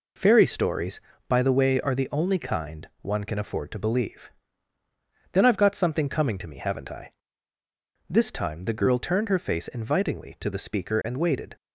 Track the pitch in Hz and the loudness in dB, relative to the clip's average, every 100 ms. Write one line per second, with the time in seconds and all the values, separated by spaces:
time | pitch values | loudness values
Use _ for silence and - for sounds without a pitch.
0 | _ - - 233 151 - 95 85 90 - | _ 0 6 6 6 4 0 0 -4 -8
1 | _ _ _ 127 127 131 135 131 - 131 | _ _ _ 2 4 4 4 2 0 -2
2 | 131 147 180 190 - 90 76 78 - _ | -2 -2 0 -2 -2 -4 -4 -10 -14 _
3 | - 104 104 107 104 95 73 98 107 123 | -4 -4 -2 -4 -2 -4 -6 -4 -2 0
4 | 110 - - _ _ _ _ _ _ _ | -2 -8 -20 _ _ _ _ _ _ _
5 | _ _ _ 180 247 220 202 - 170 156 | _ _ _ 4 4 6 2 4 0 0
6 | 143 - 143 98 85 71 101 95 67 55 | -2 0 0 -2 -8 -6 -4 -4 -8 -10
7 | 52 _ _ _ _ _ _ _ _ _ | -12 _ _ _ _ _ _ _ _ _
8 | _ 196 233 - 82 78 92 113 101 123 | _ 0 2 -4 -6 -4 -6 2 2 2
9 | - 185 220 185 - 85 - 120 113 160 | 0 -2 0 -2 0 -2 -4 -8 -2 -2
10 | 202 92 - - 101 95 - 101 - 110 | -2 -6 -10 -6 -4 -4 -4 -6 -2 -2
11 | 110 127 170 143 - - _ | -2 -2 0 -2 -4 -16 _